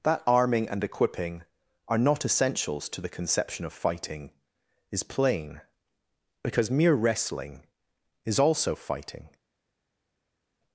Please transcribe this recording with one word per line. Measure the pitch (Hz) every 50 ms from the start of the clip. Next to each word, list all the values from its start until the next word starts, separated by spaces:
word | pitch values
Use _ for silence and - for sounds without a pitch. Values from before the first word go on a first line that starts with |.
| -
That | 151 160 - -
arming | 120 123 123 123 123 120 113 113
and | 110 - 95 101
equipping | 98 - - 123 110 - - 87 85 85 85 - _ _ _ _ _ _ _ _
are | - 113
not | 113 120 143 147 143 -
essentials | - - - 135 131 - - - - 76 73 - -
to | - -
the | 87 87
conception | - - 87 82 - - - - - - 87
of | 80 -
fighting | - - 87 87 85 - - 78 76 71 67 _ _ _ _ _ _ _ _ _ _ _ _
is | 107 95 -
plain, | _ - - 135 131 113 82 78 73 73 76 - _ _ _ _ _ _ _ _ _ _ _ _ _ _ _
because | - 117 - - 113 107
mere | 127 143 165 175 151
wrestling | 113 110 117 110 - - - 85 67 67 71 69 69 - _ _ _ _ _ _ _ _ _ _ _ _
is | 113 104 139
also | 139 160 160 - - 95 78
fighting. | - - - 67 69 73 - - 78 78 78 _ _ _ _ _ _ _ _ _ _ _ _ _ _ _ _ _ _ _ _ _ _ _ _ _ _ _ _